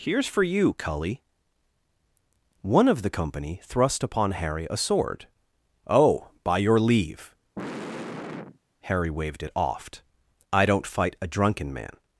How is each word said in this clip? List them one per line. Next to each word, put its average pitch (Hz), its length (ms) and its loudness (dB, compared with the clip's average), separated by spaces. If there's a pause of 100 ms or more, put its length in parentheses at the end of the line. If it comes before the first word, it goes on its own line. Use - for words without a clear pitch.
"Here's 233 200 0
for - 160 0
you, 185 320 2
cully." 82 480 -4 (1400)
One 147 240 4
of 156 160 2
the 98 80 0
company 76 520 -6
thrust - 400 0
upon 107 280 0
Harry 82 400 -4
a 104 60 -4
sword. - 500 -2 (580)
"Oh, 110 460 4 (120)
by 87 140 0
your 107 220 4
leave," 113 560 2 (1600)
Harry 90 180 0
waved 76 360 -6
it 76 120 -8
oft - 460 -4 (500)
"I 98 140 4
don't 101 220 2
fight 92 340 -2
a 95 60 -6
drunken 95 480 0
man." 60 200 -12 (240)